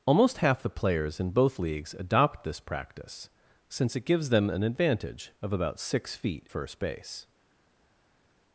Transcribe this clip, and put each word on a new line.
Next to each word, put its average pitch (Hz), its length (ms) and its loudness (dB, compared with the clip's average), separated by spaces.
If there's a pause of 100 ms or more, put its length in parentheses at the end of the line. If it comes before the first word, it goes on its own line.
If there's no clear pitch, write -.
Almost 190 300 6
half 139 260 2
the 95 60 -2
players 80 500 0
in 92 100 0
both 127 300 4
leagues 78 340 -4
adopt 113 500 0
this 76 160 -6
practice - 720 -10 (400)
since - 260 -2
it 123 80 -4
gives 165 260 0
them 104 200 4
an 90 140 0
advantage 117 680 -2 (100)
of 101 120 -2
about 87 260 -2
six - 360 -4
feet - 340 -6
first - 320 -8
base. - 500 -8 (1300)